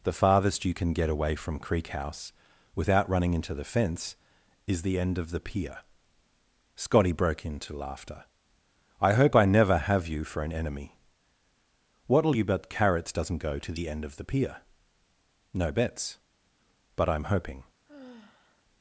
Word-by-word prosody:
"The - - -1
farthest 100 +1 +4
you 90 - +1
can 85 -1 -1
get 80 -1 0
away 75 0 -1
from - - -7
Creek 85 -1 -3
House, 70 +1 -8 0.4
without 100 0 +3
running 90 -2 +1
into 80 - -4
the - - -7
fence, 115 -9 -2 0.5
is 90 -4 -2
the 95 +1 -1
end 90 0 -1
of 85 -3 -4
the 85 0 -4
pier." - - -7 1.0
Scotty 90 - +4
broke 80 -1 -1
into 75 -1 -8
laughter. 70 -1 -11 0.7
"I 95 - +5
hope 140 +6 +6
I 105 - +10
never 95 -1 +6
have 90 +2 +1
you 80 -1 -5
for 75 0 -6
an 80 +2 -5
enemy. 75 -3 -7 1.1
What'll 155 +4 +5
you 110 -5 +2
bet 95 -1 -2
Carrots 90 -6 +1
doesn't - - -3
go 75 -2 -4
to 85 - -8
the 85 0 -6
end 75 0 -7
of 75 0 -12
the - - -11
pier?" 135 -1 -3 0.9
"No - - -2
bets. - - -2 0.8
But 85 - +1
I'm 75 -4 -1
hoping." 65 -1 -3
85 Hz, 160 wpm, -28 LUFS, 75-95 Hz, 1.1 s, I